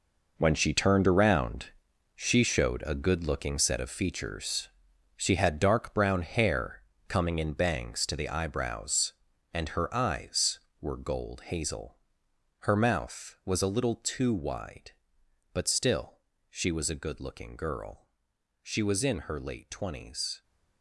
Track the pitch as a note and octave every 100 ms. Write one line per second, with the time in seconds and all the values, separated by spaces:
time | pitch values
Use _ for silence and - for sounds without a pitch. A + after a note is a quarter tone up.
0 | _ _ _ _ D#2+ D#2 D#2+ D2+ G2 G2
1 | F#2+ F2+ G#2+ E2 A#1+ - - - _ _
2 | _ - - B2 A#2+ - C2+ B1 - C#2+
3 | F2+ F2 D#2+ C#2 C#2+ D2 - B1 B1 -
4 | F#2 - A1 G1+ - - - _ _ _
5 | _ - - F2+ F#2 D2+ G2 A#2 - -
6 | G2+ F#2+ E2+ - G#2+ C2+ G#1 - _ _
7 | _ G2 E2+ E2 D#2 D2 F2 C#2 A#1 -
8 | - E2+ C2+ D2+ D#2+ C2+ B1 A1+ G#1 -
9 | - _ _ _ _ E2+ D#2+ - E2+ A#2+
10 | A#2+ C#2 - - - - _ _ D2+ C2
11 | C2 C2 A#1 B1 - E2+ D2 A1 A1 _
12 | _ _ _ _ _ _ - G#2 A#2+ F#2
13 | A#1+ - - - - F#2 G2 G#2 B2 A2+
14 | - - B2 G2+ C#2+ A#1+ G#1 - - _
15 | _ _ _ _ _ F2+ - - C3 D#2+
16 | - _ _ _ _ - F#2 D#2+ D2+ D2+
17 | D#2+ - B1+ - A1 B1+ D#2+ B1+ G1+ -
18 | _ _ _ _ _ _ - - G2+ G2
19 | C3+ F2+ - D2+ C2+ A#1+ - - G2+ -
20 | A#1 - - - _ _ _ _